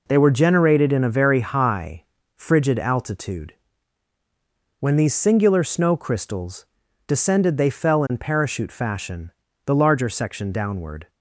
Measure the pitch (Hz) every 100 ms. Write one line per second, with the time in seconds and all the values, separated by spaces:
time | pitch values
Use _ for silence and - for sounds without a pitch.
0 | _ 143 143 127 165 180 165 151 143 139
1 | 127 120 139 135 110 139 127 98 82 82
2 | _ _ _ _ - 160 135 117 104 127
3 | - 101 - 90 76 _ _ _ _ _
4 | _ _ _ _ _ _ _ _ 139 147
5 | 151 - 208 220 208 190 160 - 170 170
6 | - 113 - 98 90 - _ _ _ _
7 | - 139 - 196 180 139 143 - 165 156
8 | 135 123 - 156 147 - 107 - 117 101
9 | - 87 85 _ _ _ - 143 151 143
10 | 120 - 113 - 101 104 101 98 80 76
11 | - _